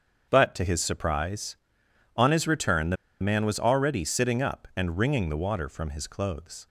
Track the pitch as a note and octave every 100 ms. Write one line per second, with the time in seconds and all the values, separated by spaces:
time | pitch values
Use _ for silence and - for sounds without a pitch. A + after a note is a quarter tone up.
0 | _ _ _ C3 C3+ - F2+ E2+ - E2
1 | E2 D2+ E2 G#2 - - _ _ _ _
2 | _ - B2+ D#3+ D#3 D#3 - E2 D#2+ F#2
3 | _ _ G2 G#2+ G#2+ G2+ A2+ C3+ C#3+ A#2+
4 | D2+ - B2 A#2+ C3 - - - F2+ E2
5 | B2 C#3+ E2+ D2+ F#2 G#2 C#2+ - D#2+ D2
6 | - - G2 D2+ - - -